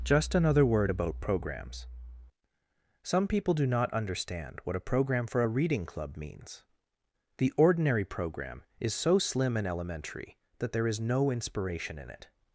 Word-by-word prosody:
Just 145 +2 +3
another 155 -5 +6
word 105 -5 +3
about 85 -8 -2
programs. - - -5 1.2
Some 185 +3 +1
people 200 -3 +1
do 145 -4 +1
not 125 -1 +1
understand 90 -7 -5
what 90 +1 -4
a 90 - -10
program 125 -2 +1
for 120 +2 +1
a 120 - +3
reading 135 - 0
club 75 -1 -9
means. 75 -1 -13 0.8
The 130 0 +2
ordinary 155 - +5
program 70 -9 -7 0.2
is 115 -2 -2
so 170 - +4
slim 130 - +1
and 105 -2 -1
elementary 85 -3 -7 0.2
that 120 -2 -5
there 115 0 +1
is 110 -1 -1
no 130 +5 +1
inspiration 95 - -4
in 65 -3 -13
it. - - -16
115 Hz, 160 wpm, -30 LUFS, 85-140 Hz, 1.2 s, another